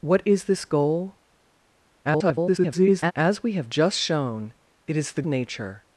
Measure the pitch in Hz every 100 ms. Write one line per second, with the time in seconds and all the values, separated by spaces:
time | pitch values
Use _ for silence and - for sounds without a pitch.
0 | 151 190 208 202 - 190 - 151 147 165
1 | 190 _ _ _ _ _ _ _ _ _
2 | - 156 196 - 175 180 175 160 196 190
3 | 165 - 165 208 240 190 117 143 160 -
4 | - 156 131 110 107 _ _ _ - 156
5 | 143 - 139 131 123 - 101 104 _